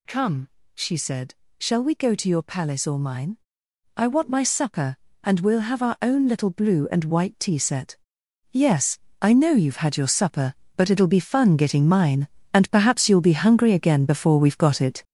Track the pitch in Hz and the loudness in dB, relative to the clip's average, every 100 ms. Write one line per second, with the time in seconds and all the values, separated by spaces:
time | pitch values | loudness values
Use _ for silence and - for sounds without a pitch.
0 | - 247 247 135 131 _ _ - - 160 | -8 -4 -4 -4 -8 _ _ -12 -8 -6
1 | - 131 127 - _ _ - 233 262 320 | -6 -8 -10 -16 _ _ -4 -2 -2 -2
2 | 254 208 190 170 - 180 156 139 160 143 | -2 -2 0 -2 -4 -6 -4 -4 -4 -4
3 | 139 127 151 220 _ _ _ _ _ - | -4 -6 -8 -10 _ _ _ _ _ -4
4 | 240 294 277 269 262 - 269 - 139 135 | -2 -2 -2 -2 -2 -4 -4 -4 -6 -6
5 | - _ 202 190 196 226 220 254 247 - | -18 _ -2 0 0 -2 -2 -4 -4 -2
6 | 226 277 269 233 202 175 214 170 143 175 | -2 0 0 0 -4 -2 0 0 0 -2
7 | 156 165 185 _ - 147 - 139 - - | 0 -2 -2 _ -4 -2 -2 -6 -8 -20
8 | _ _ _ _ _ 254 285 160 - - | _ _ _ _ _ 0 2 2 -2 -6
9 | - - 202 247 320 277 147 - 156 139 | -16 -4 2 4 4 2 0 -2 -4 -2
10 | 135 - 190 - 131 - - - 185 196 | -4 -2 -2 -2 -4 -6 -12 -2 0 2
11 | 185 190 - 269 233 151 147 147 147 190 | 2 2 0 0 2 2 2 2 2 2
12 | 160 135 147 - - 196 190 214 214 240 | 2 -2 -4 -10 -2 0 2 2 2 0
13 | - 190 170 151 196 226 233 180 170 143 | 2 4 4 2 4 4 2 2 2 2
14 | 139 147 170 151 147 - 160 135 131 - | 2 0 2 4 2 2 0 2 -2 -4
15 | _ | _